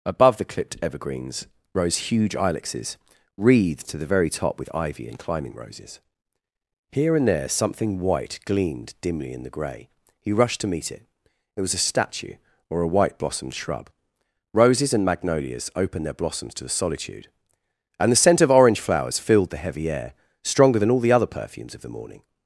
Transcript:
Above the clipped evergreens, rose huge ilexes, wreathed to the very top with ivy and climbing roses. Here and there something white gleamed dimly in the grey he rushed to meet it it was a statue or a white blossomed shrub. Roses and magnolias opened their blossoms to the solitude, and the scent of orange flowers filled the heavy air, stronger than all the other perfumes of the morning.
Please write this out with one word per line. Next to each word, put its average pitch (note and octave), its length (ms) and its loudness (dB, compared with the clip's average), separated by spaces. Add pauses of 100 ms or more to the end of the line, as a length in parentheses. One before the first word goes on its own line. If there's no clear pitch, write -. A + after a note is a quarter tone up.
Above B2 320 6
the - 80 -4
clipped - 360 -8
evergreens, C2 640 -8 (300)
rose F2 340 -2
huge A2 260 0
ilexes, D#2 640 -4 (400)
wreathed G2+ 500 4
to - 100 -10
the D2+ 100 -6
very F2 240 2
top - 260 -4
with - 180 -12
ivy D2 320 -6
and A1+ 120 -16
climbing D2 340 -6
roses. - 460 -18 (920)
Here D#3+ 240 2
and C#3+ 120 4
there D2+ 200 0
something G#2+ 520 -2
white F2 460 -2
gleamed E2 560 -2
dimly D2 320 -6
in B1+ 100 -12
the B1+ 60 -12
grey C2 400 -10 (320)
he G#2 120 -4
rushed A#2 280 0
to A2 60 -4
meet E2+ 240 -4
it - 140 -16 (500)
it G#2 60 -6
was F#2+ 140 -2
a - 120 -2
statue - 460 -4 (360)
or E2+ 120 -2
a E2+ 60 0
white F2+ 320 2
blossomed C#2 340 -6
shrub. - 360 -8 (640)
Roses B2 400 4
and G#2 120 2
magnolias D#2 720 -4
opened F2+ 300 -2
their C#2+ 140 -8
blossoms - 360 -6
to - 80 -12
the C2 60 -12
solitude, C2 580 -6 (720)
and G#2+ 120 4
the A#2+ 60 4
scent E3+ 240 6
of D3 100 6
orange B2+ 300 8
flowers C#2+ 380 -2
filled G2+ 320 4
the - 60 -8
heavy D#2+ 340 -6
air, C2 220 -6 (300)
stronger C3+ 360 4
than G#2 140 4
all B2+ 80 2
the A#2 140 2
other A#2 140 4
perfumes - 480 -12
of A1+ 60 -16
the A#1+ 80 -12
morning. A1 380 -14 (200)